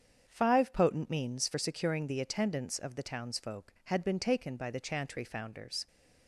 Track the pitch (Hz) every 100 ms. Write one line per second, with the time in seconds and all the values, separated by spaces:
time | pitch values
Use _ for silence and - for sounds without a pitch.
0 | _ _ _ - 233 254 262 - 175 151
1 | 156 160 123 127 - 151 - - 170 156
2 | 147 135 131 - 214 151 127 - 135 127
3 | - 123 120 - 117 104 - _ - 185
4 | 190 185 226 254 151 127 127 127 - 151
5 | 139 - 120 113 110 104 107 - - _
6 | _ _